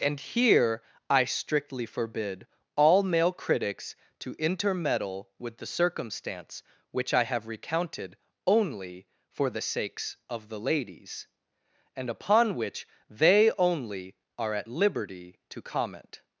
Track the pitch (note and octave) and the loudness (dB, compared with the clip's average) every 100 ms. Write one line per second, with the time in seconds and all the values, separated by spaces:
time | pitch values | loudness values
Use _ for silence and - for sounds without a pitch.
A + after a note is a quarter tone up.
0 | C#3+ D3 - A#3 B3 D#3+ A#2 A2+ _ _ | -2 -2 -4 0 6 6 4 0 _ _
1 | _ C3+ B2+ - - D3+ - B2+ A2+ - | _ 0 2 -4 -2 -2 -2 -6 -6 -4
2 | A2+ A#2 G#2 F#2+ - _ _ - D3+ F#3+ | -4 -2 -4 -6 -14 _ _ 4 6 6
3 | G3 E3+ E3+ F3 - C#3+ G#2 G2+ - - | 4 2 2 0 0 0 0 -4 -12 -16
4 | _ _ C3 - D#3 F3+ G3+ F#3 D#3 A#2 | _ _ -10 -4 -2 0 0 0 0 0
5 | G2+ F#2+ - _ A#2+ A2+ A2+ - F3 E3+ | -2 -6 -10 _ -10 -8 -10 0 0 0
6 | A#2 - A2+ F#2 E2+ - _ _ _ B2+ | -6 -6 -8 -8 -12 -18 _ _ _ -4
7 | B2 C3 A#2 B2 A2 A2 - E3 C#3+ - | 2 2 2 -2 -4 -10 -4 -2 -2 -8
8 | F#2+ - _ _ - A3 F#3+ G#2+ F#2 F2+ | -10 -12 _ _ 2 2 2 -4 -8 -12
9 | _ _ _ - C#3 G#2+ - - G#2 - | _ _ _ -2 -2 -2 -4 -4 -4 -6
10 | - - _ A#2 G#2+ G#2+ A#2 D#3 G2 E2+ | -12 -12 _ -10 -8 -6 -2 -2 -2 -12
11 | F#2+ - - _ _ _ _ _ _ - | -14 -14 -16 _ _ _ _ _ _ -8
12 | B2+ C3 - G#3+ A#3 C#3 G#2+ - - _ | -6 -6 4 4 4 0 -4 -6 -16 _
13 | _ G#2+ D#3+ G#3 A3 - F3+ E3 A#2 G2 | _ 4 6 8 4 4 2 2 -2 -6
14 | F#2 _ _ - A2 G#2 G#2+ C3 G3+ C3+ | -8 _ _ -6 -2 -2 -4 0 2 2
15 | G2 F#2 F2+ _ _ A#2 - C#3 A2 F2+ | -4 -8 -12 _ _ -14 -4 -2 -2 -6
16 | - - _ _ | -16 -20 _ _